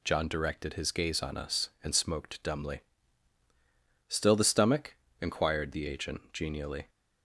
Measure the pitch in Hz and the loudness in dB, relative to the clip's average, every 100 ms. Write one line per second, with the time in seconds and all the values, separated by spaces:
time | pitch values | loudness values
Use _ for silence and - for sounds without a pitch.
0 | - 78 80 80 78 - 76 - 80 - | 2 0 2 0 -2 -2 -8 -4 -4 0
1 | 82 78 69 - - - - _ 87 - | -2 -2 -4 -6 -4 -4 -4 _ 0 0
2 | - 78 - - 82 73 73 69 _ _ | 0 -4 -6 -8 -6 -4 -6 -8 _ _
3 | _ _ _ _ _ _ _ _ _ _ | _ _ _ _ _ _ _ _ _ _
4 | _ - 104 107 107 - 107 151 - _ | _ 2 6 6 6 6 6 4 0 _
5 | _ _ - - 80 78 71 76 73 69 | _ _ -6 0 0 0 -4 -6 -6 -6
6 | - 71 _ - 80 76 73 71 - _ | -8 -8 _ -6 -4 -4 -6 -8 -10 _
7 | _ _ | _ _